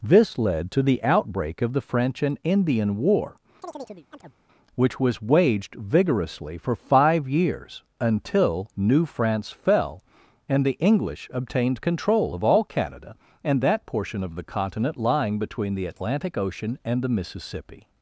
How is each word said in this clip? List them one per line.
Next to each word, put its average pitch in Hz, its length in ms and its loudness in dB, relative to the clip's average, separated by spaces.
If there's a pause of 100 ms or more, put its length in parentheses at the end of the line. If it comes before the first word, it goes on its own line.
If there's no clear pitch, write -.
This 185 360 4
led 90 320 0
to 139 100 0
the 135 220 2
outbreak 104 580 0
of 120 120 -2
the 135 80 -2
French 127 420 -2
and 143 200 -2
Indian 135 540 0
War, 151 400 0 (1400)
which 123 260 0
was 123 220 0
waged 120 540 2
vigorously 101 800 -2
for 120 180 -2
five 143 540 2
years, 147 540 -2 (180)
until 107 760 0
New 123 280 4
France 110 460 -2
fell, 95 500 0 (460)
and 135 180 2
the 135 120 0
English 156 560 2
obtained 127 500 -2
control 170 540 0
of 87 100 -6
all 147 220 4
Canada - 500 -6 (300)
and 139 160 2
that 180 260 0
portion 98 380 -4
of 85 100 -8
the 87 80 -8
continent 107 540 -4
lying 113 420 0
between 101 360 -4
the 92 120 -4
Atlantic 127 500 -4
Ocean 107 480 -4
and 120 160 -2
the 127 80 -4
Mississippi. - 760 -6 (140)